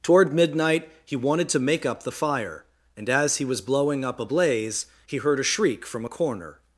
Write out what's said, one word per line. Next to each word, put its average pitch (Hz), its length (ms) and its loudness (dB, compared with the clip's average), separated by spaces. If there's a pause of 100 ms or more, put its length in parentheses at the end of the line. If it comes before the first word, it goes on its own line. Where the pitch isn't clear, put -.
Toward 175 300 6
midnight 160 560 2 (160)
he 143 100 -8
wanted 147 340 0
to 151 100 2
make 147 260 0
up 117 180 -2
the 127 80 -6
fire, 120 540 -4 (320)
and 107 120 -6
as 139 280 2
he 143 80 -2
was 123 160 -4
blowing 139 420 0
up 127 160 -6
a 117 60 -4
blaze 117 640 0 (200)
he 143 120 -8
heard 139 200 0
a 135 40 -2
shriek 151 440 0
from 117 180 -8
a 117 60 -8
corner. 90 520 -6 (180)